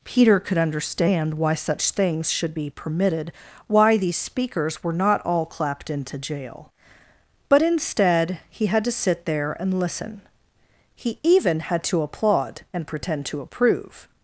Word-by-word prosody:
Peter 230 -6 +6
could 190 -1 -3
understand 160 +1 0
why 155 0 +1
such 150 -1 0
things 165 -5 0
should 165 -2 -1
be 150 -2 -5
permitted 160 +1 -2 0.4
why 215 +1 +6
these 180 -4 -1
speakers 165 - -3
were 170 -1 -2
not 195 +5 +2
all 170 -2 0
clapped 150 -3 -5
into 140 -2 -6
jail. 135 -1 -9 0.8
But 280 +2 +7
instead, 185 - +2
he 215 - -2
had 220 +2 +1
to 240 - 0
sit 175 -7 -1
there 150 -2 -2
and 185 +1 -1
listen; 200 +4 -4 0.7
he 235 -3 -5
even 330 - +4
had 165 +1 -2
to 170 -4 +1
applaud 205 +8 -1
and 170 -4 -5
pretend 155 -2 -5
to 145 - -5
approve! 245 - -1
170 Hz, 150 wpm, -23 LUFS, 155-205 Hz, 0.8 s, But